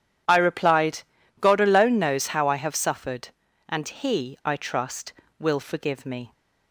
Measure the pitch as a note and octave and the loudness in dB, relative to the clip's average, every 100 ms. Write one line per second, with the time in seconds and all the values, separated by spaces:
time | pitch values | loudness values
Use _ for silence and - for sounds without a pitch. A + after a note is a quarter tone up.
0 | _ _ - F3 F3 - F3 D#3+ D#3 - | _ _ 2 4 2 2 4 4 2 -6
1 | _ _ _ _ G3 G3+ G#3 G3 A#3 A#3 | _ _ _ _ 2 4 6 6 4 2
2 | D#3 C#3 - D#3 C#3+ C#3 D3+ - D#3+ C#3 | 0 -2 -2 0 0 0 -4 -4 -4 -4
3 | C3+ B2+ - _ _ _ - D#3 D3 - | -8 -10 -12 _ _ _ -8 -8 -8 -8
4 | C#4 G3 B2+ C#3 - C#3+ - C3+ B2+ - | -4 -4 -4 -8 -6 -6 -4 -4 -4 -10
5 | - _ _ _ D#3 C#3+ - D#3 D3+ C#3 | -16 _ _ _ -2 -2 -4 -6 -6 -6
6 | C3+ B2 A#2+ _ _ _ _ | -8 -10 -12 _ _ _ _